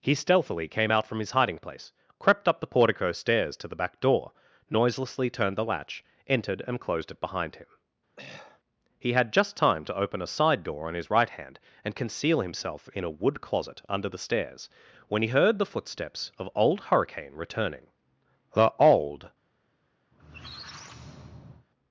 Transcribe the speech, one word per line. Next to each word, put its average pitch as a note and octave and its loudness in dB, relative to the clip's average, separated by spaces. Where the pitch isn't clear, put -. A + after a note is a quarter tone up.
He C#3+ 2
stealthily G#2+ 2
came A2 0
out A2 4
from A2 -8
his - -6
hiding G#2+ 2
place, - -16
crept - 2
up E3 2
the - -8
portico G#2+ 4
stairs F#2 0
to - -14
the E2+ -12
back - -6
door, B2+ 2
noiselessly B2 0
turned G2 -2
the A2+ -2
latch, F2 -6
entered G#2 -2
and B2 -4
closed E2 -4
it D#2 -16
behind E2+ -4
him. - -20
He B2 -2
had A#2+ 2
just G3 2
time F2 2
to - -6
open G2 -2
a E2+ -4
side D3 0
door D#2 -6
on E2 -6
his F2 -4
right A2+ 4
hand C2+ -16
and A2 -6
conceal C#3 0
himself F2 -8
in F#2+ -4
a E2+ -2
wood G2+ -2
closet D#2+ -4
under G2+ -4
the F#2 -8
stairs, C#2+ -4
when A2 0
he A2+ 2
heard F3 4
the G3 0
footsteps - -10
of F#2+ -10
Old C3 2
Hurricane E2 0
returning. E2 -6
The A2 6
old D#2+ 4